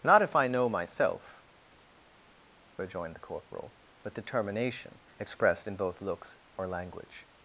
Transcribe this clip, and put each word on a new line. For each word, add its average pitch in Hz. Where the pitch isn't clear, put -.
"Not 196
if -
I 139
know 127
myself," -
rejoined 90
the -
corporal, -
with 104
determination 113
expressed 101
in 101
both 92
looks -
or 95
language. -